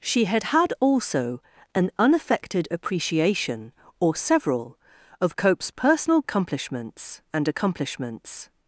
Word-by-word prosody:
She 235 -3 +2
had 225 +1 0
had 330 +3 +3
also 145 - +1 0.3
an 185 0 +2
unaffected 235 - +2
appreciation 165 - -1 0.3
or 165 -3 +2
several 140 - 0 0.4
of 180 -2 0
Cope's 190 -2 +2
personal 315 +3 +3
accomplishments 145 - -5
and 155 -1 0
accomplishments. 145 - -5
180 Hz, 105 wpm, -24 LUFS, -, 0.4 s, had